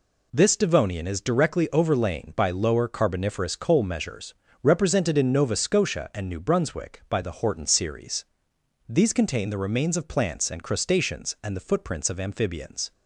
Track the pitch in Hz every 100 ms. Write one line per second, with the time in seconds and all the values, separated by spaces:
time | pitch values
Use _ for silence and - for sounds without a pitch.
0 | _ _ _ 120 214 - 190 165 101 85
1 | 82 98 - 120 160 180 160 151 165 131
2 | 107 80 - 78 95 90 113 117 120 -
3 | 107 90 98 - 87 - - 160 98 82
4 | - - - _ _ _ 127 - 196 196
5 | 165 147 131 135 135 101 - 208 196 -
6 | - - 95 82 95 180 160 - - -
7 | - 101 90 - 113 80 73 - 82 64
8 | - - - _ _ _ _ _ - 120
9 | 220 - 214 120 101 104 98 117 160 170
10 | - - 98 - - 85 - 101 - 185
11 | 139 76 - - 104 95 - 196 - 82
12 | - 90 95 - 107 82 69 - - _